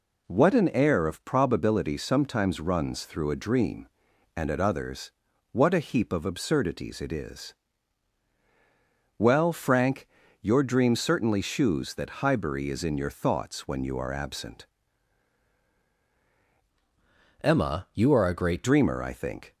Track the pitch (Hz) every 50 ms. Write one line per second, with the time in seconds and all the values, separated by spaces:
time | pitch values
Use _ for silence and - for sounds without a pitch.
0 | _ _ _ _ _ - 85 95 135 196 - 247 190 147 - 117 143 151 135 95
1 | 80 78 78 - _ - - 131 139 131 120 104 - 110 110 98 73 76 73 71
2 | - - 131 135 143 - - 113 98 95 82 78 78 87 90 85 73 65 64 -
3 | - - - 85 76 73 73 67 - - 123 131 107 71 52 55 55 _ _ _
4 | _ _ _ _ _ _ _ 85 80 71 73 71 92 104 95 71 65 64 67 -
5 | - - _ _ _ _ _ _ _ _ - 110 139 180 190 175 - - - 131
6 | 98 _ 95 85 76 95 90 - - - 160 147 110 82 71 - 62 57 - -
7 | 73 - 82 76 64 55 62 - - - - _ _ _ _ _ _ _ _ _
8 | _ _ _ _ _ _ _ _ _ _ _ _ _ _ _ _ _ _ _ _
9 | _ _ _ _ 98 117 131 151 165 170 160 - - - 127 127 127 131 131 -
10 | - _ _ _ _ _ _ _ - 90 113 143 143 117 123 131 127 123 117 -
11 | - - 165 - 104 117 107 98 92 - - - 147 110 78 67 62 - - -
12 | 73 - - - - 139 135 110 85 76 69 69 69 69 69 64 82 82 76 69
13 | 69 69 - - - 139 104 65 50 - - - - - 71 67 65 65 65 64
14 | 65 64 67 69 71 69 - - - 57 58 - - _ _ _ _ _ _ _
15 | _ _ _ _ _ _ _ _ _ _ _ _ _ _ _ _ _ _ _ _
16 | _ _ _ _ _ _ _ _ _ _ _ _ _ _ _ _ _ _ _ _
17 | _ _ _ _ _ _ _ _ - 135 165 135 90 69 71 92 - _ _ -
18 | 107 139 143 117 95 90 87 - 92 85 87 - - 123 139 151 123 78 62 64
19 | 64 65 64 - - 64 52 - - - _ _